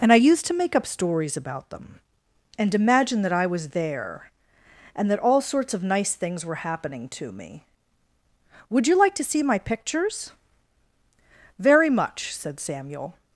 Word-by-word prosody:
And 230 Hz, -1 st, +5 dB
I -, -, +12 dB
used 305 Hz, +8 st, +6 dB
to 350 Hz, -, -1 dB
make 350 Hz, -3 st, -2 dB
up 265 Hz, -, +2 dB
stories 165 Hz, -5 st, -2 dB
about -, -, -10 dB
them, -, -, -17 dB, 0.6 s
and 210 Hz, -2 st, 0 dB
imagine 245 Hz, +2 st, +3 dB
that 185 Hz, -2 st, -1 dB
I 175 Hz, +1 st, +2 dB
was 175 Hz, -4 st, -4 dB
there, 155 Hz, -1 st, -6 dB, 0.6 s
and 205 Hz, +2 st, -1 dB
that 205 Hz, -, +1 dB
all 255 Hz, +4 st, +4 dB
sorts 265 Hz, -2 st, -3 dB
of 190 Hz, -, -7 dB
nice 195 Hz, +1 st, 0 dB
things 175 Hz, -3 st, -6 dB
were 165 Hz, -1 st, -7 dB
happening 155 Hz, -7 st, -8 dB
to 125 Hz, -, -11 dB
me. 100 Hz, +1 st, -17 dB, 1.1 s
Would 265 Hz, +3 st, +2 dB
you 355 Hz, +3 st, +5 dB
like 400 Hz, -1 st, +6 dB
to 305 Hz, -, -3 dB
see 305 Hz, +1 st, 0 dB
my 250 Hz, -8 st, +1 dB
pictures?" 310 Hz, -, -4 dB, 1.3 s
"Very 300 Hz, +3 st, +7 dB
much," 240 Hz, -4 st, -2 dB
said 150 Hz, -2 st, -9 dB
Samuel. 145 Hz, +3 st, -9 dB
205 Hz, 165 wpm, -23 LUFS, 165-270 Hz, 1.3 s, I